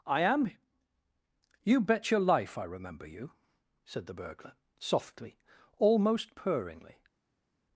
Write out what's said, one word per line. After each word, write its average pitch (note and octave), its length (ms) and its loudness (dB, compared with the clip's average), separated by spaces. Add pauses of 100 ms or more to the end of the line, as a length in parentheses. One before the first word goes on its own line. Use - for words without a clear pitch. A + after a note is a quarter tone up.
I D3 160 0
am" A3+ 300 2 (1120)
"You B3 180 4
bet A3 280 0
your A3 100 4
life E3+ 380 2
I G#2 60 -6
remember F2+ 420 -10
you," F2+ 260 -12 (540)
said G#2 220 -8
the G2 60 -12
burglar E2+ 400 -12 (280)
softly, - 560 -4 (400)
almost A3 600 2
purringly. F2 680 -6 (760)